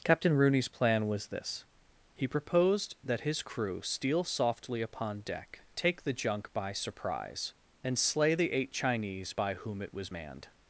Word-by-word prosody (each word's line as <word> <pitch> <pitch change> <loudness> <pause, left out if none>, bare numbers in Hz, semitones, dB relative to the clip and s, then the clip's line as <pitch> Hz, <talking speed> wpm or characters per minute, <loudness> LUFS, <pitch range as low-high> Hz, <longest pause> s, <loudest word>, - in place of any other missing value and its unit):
Captain 165 0 +5
Rooney's 135 -2 +6
plan 110 -4 +3
was 105 0 -2
this: - - -5 0.5
he 135 - -1
proposed 175 +8 +3
that 125 -4 -1
his 150 0 0
crew 100 -6 -4
steal 155 +6 +1
softly 120 -6 0
upon 110 -2 -5
deck, - - -8 0.2
take 175 0 +2
the 140 - 0
junk 105 -4 -2
by 100 -1 -3
surprise, 100 - -4 0.3
and 130 -1 -1
slay 155 +5 +5
the 170 0 +2
eight 130 - 0
Chinese 100 -7 -1
by 100 +1 -1
whom 100 +1 -8
it - - -8
was 95 -1 -8
manned. 75 -6 -11
120 Hz, 165 wpm, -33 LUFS, 100-150 Hz, 0.5 s, Rooney's